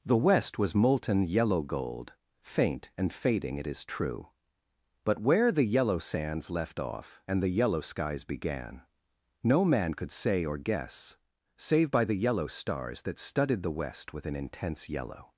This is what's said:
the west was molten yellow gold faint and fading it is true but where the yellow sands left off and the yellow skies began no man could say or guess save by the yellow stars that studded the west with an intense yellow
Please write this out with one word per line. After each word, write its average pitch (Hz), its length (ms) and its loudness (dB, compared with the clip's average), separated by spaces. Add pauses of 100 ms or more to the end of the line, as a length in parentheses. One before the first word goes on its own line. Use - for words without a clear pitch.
the 120 140 4
west 139 400 4
was 101 160 2
molten 107 500 4
yellow 95 380 2
gold 64 520 -6 (280)
faint - 560 0
and 95 160 0
fading 76 440 -2
it 71 100 -4
is 71 180 -6
true 64 440 -6 (760)
but 107 160 0
where 190 320 4
the 151 120 4
yellow 107 360 2
sands 78 500 -4
left 82 300 -4
off 57 480 -8
and 95 160 0
the 95 60 2
yellow 92 320 2
skies 73 420 -4
began 65 580 -6 (600)
no 147 220 6
man 104 280 4
could 80 200 -6
say 92 320 0
or 73 120 -4
guess 71 600 -6 (400)
save 156 340 2
by 117 140 4
the 110 100 0
yellow 98 320 0
stars 64 560 -6
that 90 160 -6
studded 135 420 0
the 87 100 -2
west 76 420 -6
with 76 120 -8
an 73 120 -2
intense 71 520 -6
yellow 65 380 -8 (100)